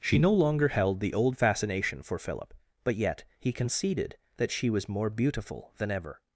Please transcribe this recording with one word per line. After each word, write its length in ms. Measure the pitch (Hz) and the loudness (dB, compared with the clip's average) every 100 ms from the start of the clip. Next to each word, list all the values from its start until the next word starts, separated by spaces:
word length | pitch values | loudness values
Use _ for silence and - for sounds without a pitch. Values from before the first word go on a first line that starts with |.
She 140 | - 147 | 2 4
no 160 | 170 | 6
longer 360 | 208 151 151 147 | 4 4 4 2
held 300 | 113 95 95 | 2 0 0
the 140 | 101 | -2
old 240 | 98 127 127 | 2 0 2
fascination 640 | 113 98 107 95 - 67 | 2 2 -2 -2 -2 -6
for 160 | - - | -6 -6
Philip, 360 | - 69 - - _ _ | -4 -8 -10 -18 _ _
but 120 | - | -4
yet 280 | 107 101 - - _ | 0 -2 -2 -12 _
he 140 | 127 | -4
conceded 640 | - 120 - 196 147 - - _ - | -2 -2 0 0 0 -4 -8 _ -4
that 140 | 120 | -4
she 180 | - 123 | 0 0
was 200 | 104 98 | 0 -2
more 220 | 101 107 | -2 -2
beautiful 600 | 107 135 113 - - - _ | 0 0 -2 -8 -12 -14 _
than 140 | 104 | -4
ever. 300 | 98 80 - _ | -4 -6 -14 _